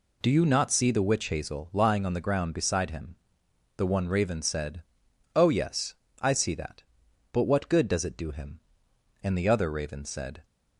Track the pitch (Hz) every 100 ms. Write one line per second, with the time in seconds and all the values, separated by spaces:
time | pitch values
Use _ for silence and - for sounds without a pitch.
0 | _ _ 120 147 170 - - - 123 110
1 | 95 107 - 78 73 73 78 98 110 104
2 | 95 87 101 98 85 85 - 95 87 78
3 | - - _ _ _ _ _ - 92 95
4 | 87 98 95 82 - 80 76 82 - _
5 | _ _ _ 147 175 104 - - - -
6 | _ _ 131 135 - 73 - - _ _
7 | _ _ _ 120 110 139 - 170 117 87
8 | 87 - 80 73 71 78 _ _ _ _
9 | _ _ 98 90 92 113 82 76 73 71
10 | 71 - 67 69 _ _ _